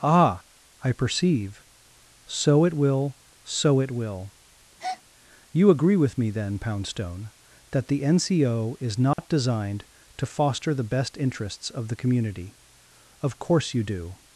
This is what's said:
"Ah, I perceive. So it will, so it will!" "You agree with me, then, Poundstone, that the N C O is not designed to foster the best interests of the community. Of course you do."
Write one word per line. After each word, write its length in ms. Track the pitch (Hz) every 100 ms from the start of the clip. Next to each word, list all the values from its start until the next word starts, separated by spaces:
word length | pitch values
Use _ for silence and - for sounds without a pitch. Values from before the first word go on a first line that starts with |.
"Ah, 380 | 143 175 151 90 _ _ _ _
I 100 | 127
perceive. 680 | - 123 - 180 139 98 104 _ _ _ _ _ _
So 400 | - - - 147
it 80 | 170
will, 420 | 160 143 135 143 - _ _
so 360 | - - 156 135
it 120 | 131
will!" 400 | 120 113 95 98 _ _ _ _ _ 740 740 _ _ _ - _
"You 180 | 151 202
agree 280 | 147 165 202
with 200 | 139 -
me, 120 | 113
then, 280 | 107 101 101
Poundstone, 760 | 117 104 95 - 92 87 107 _ _ - _
that 160 | 139 -
the 140 | 139
N 160 | 139 175
C 280 | - 180 131
O 320 | 117 110 -
is 180 | 123 104
not 300 | 127 147 -
designed 560 | 156 123 113 101 101 - _ _ -
to 100 | 131
foster 480 | - 147 123 -
the 140 | 139 110
best 300 | 127 127 -
interests 520 | 135 - 104 - -
of 200 | - 113
the 80 | 117
community. 580 | 127 123 110 92 92 - _ _ _ _ _ _
Of 200 | 139 -
course 340 | - 170 -
you 100 | 123
do." 320 | 107 95 85 92 _